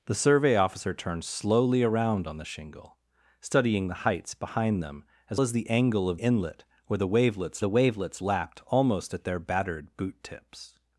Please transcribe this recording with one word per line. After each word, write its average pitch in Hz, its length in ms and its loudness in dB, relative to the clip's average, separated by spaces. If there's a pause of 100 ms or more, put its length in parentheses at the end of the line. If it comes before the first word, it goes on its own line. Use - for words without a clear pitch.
The 107 100 -2
Survey 143 400 4
officer 95 380 0
turned 82 300 -6
slowly 123 600 2
around 110 440 0
on 78 100 -8
the 76 80 -10
shingle, - 520 -14 (420)
studying 110 480 2
the 90 60 -4
heights - 400 -4
behind 107 500 -2
them 73 200 -12 (260)
as 113 120 -2
as 123 120 0
the 117 180 -2
angle 113 400 2
of 85 100 -4
inlet 110 440 0 (220)
where 104 120 -2
the 98 100 0
wavelets 104 560 0
the 101 100 0
wavelets 104 540 0
lapped 90 460 -4
almost 123 460 2
at - 100 -8
their 90 160 -4
battered 87 560 -4
boot - 280 -8
tips. - 560 -18 (180)